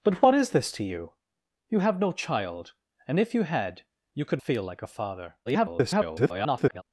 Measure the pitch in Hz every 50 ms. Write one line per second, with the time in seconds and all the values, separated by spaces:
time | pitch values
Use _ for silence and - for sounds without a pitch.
0 | _ 214 185 - - 254 262 285 262 - - 147 - - - - 104 95 90 85
1 | 85 82 _ _ _ _ _ _ _ _ _ _ _ _ 220 208 180 220 190 180
2 | 208 185 160 - - - 151 113 98 90 85 87 82 - _ _ _ _ _ _
3 | _ - 135 180 226 226 - 233 202 147 165 131 101 92 - - _ _ _ _
4 | _ _ _ 139 147 - 175 139 - - 135 113 95 92 90 - 107 - - -
5 | 110 101 95 90 87 85 _ _ _ 120 135 208 226 - - - 127 - 175 208
6 | 202 - 80 85 170 - - 92 98 156 147 - - 131 - - - _